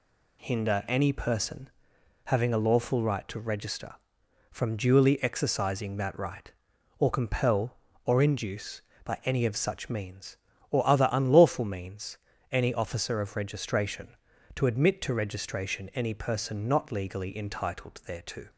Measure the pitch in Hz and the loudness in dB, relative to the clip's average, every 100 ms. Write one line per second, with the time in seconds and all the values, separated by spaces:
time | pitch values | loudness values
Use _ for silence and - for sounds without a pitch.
0 | _ _ _ _ - 117 110 101 - 127 | _ _ _ _ -4 -2 0 0 0 2
1 | 143 135 - 113 - - 135 _ _ _ | 2 0 -2 -2 -2 -8 -14 _ _ _
2 | _ _ - 127 120 113 110 117 - 127 | _ _ -2 0 2 2 4 4 2 0
3 | 113 101 - 110 113 107 104 - - - | 0 -2 -6 -10 -6 -6 -6 -10 -12 -16
4 | _ _ _ _ _ - 117 110 123 135 | _ _ _ _ _ -4 -4 0 4 6
5 | 135 143 120 - 139 - 98 98 101 101 | 6 2 -2 -2 -2 -2 -2 -4 -6 -4
6 | 98 - 92 95 - _ _ _ _ _ | -6 -4 -8 -10 -20 _ _ _ _ _
7 | 131 - 117 - 127 104 117 - _ _ | 0 0 -2 2 2 2 0 -8 _ _
8 | - 123 147 139 104 101 - - _ _ | 2 4 4 2 -2 -6 -10 -14 _ _
9 | - 113 - 127 117 104 - 107 - 113 | -8 -4 -2 0 0 0 -4 -6 -6 -6
10 | 92 95 - - _ _ _ 139 123 139 | -6 -14 -20 -20 _ _ _ 0 4 4
11 | 131 131 131 147 170 - 107 92 90 104 | 4 2 8 10 8 6 -4 -6 -10 -12
12 | - - _ _ _ 131 123 120 110 113 | -14 -16 _ _ _ 0 0 0 -2 -2
13 | - 110 101 113 101 101 - 113 104 - | -2 -2 -2 -4 -6 -8 -2 -2 -2 -6
14 | - _ _ _ _ - 131 117 165 185 | -14 _ _ _ _ 0 0 4 2 2
15 | - 117 104 104 - 98 95 - 95 131 | -4 -2 -2 -6 -6 -6 -6 -6 -8 -6
16 | 117 107 - 110 - 107 110 147 - 104 | -4 -4 -4 -4 -4 -6 0 0 0 -6
17 | 95 101 95 107 104 - 90 87 - - | -4 -6 -6 -6 -8 -4 -6 -6 -14 -16
18 | - 87 - - - | -12 -10 -10 -14 -14